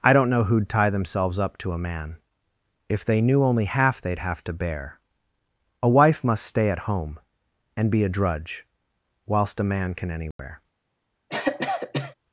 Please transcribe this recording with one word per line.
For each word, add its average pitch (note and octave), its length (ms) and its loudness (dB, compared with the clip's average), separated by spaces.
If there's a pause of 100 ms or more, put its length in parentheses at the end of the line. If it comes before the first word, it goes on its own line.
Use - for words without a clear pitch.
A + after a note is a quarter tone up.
I B2+ 100 8
don't C3 180 6
know A#2+ 140 4
who'd G#2+ 220 2
tie G#2 220 2
themselves F#2+ 480 -2
up G2 220 -4
to F#2 140 -4
a E2+ 40 -4
man, E2 400 -8 (720)
if G#2 160 -4
they A2 160 2
knew C3 220 4
only A#2+ 220 2
half C3 360 0
they'd F2+ 240 -6
have F2+ 200 -6
to E2+ 80 -6
bear. D#2 460 -8 (840)
A A#2+ 60 4
wife D3 340 6
must A#2 200 0
stay G#2+ 280 0
at F2 160 -6
home, D#2 320 -4 (580)
and A2 140 0
be G#2+ 120 2
a G2 60 0
drudge, F2+ 560 -4 (600)
whilst G#2 320 0
a G#2+ 40 -2
man G2 300 -2
can F2+ 160 -6
anywhere. D#2+ 520 -10 (1700)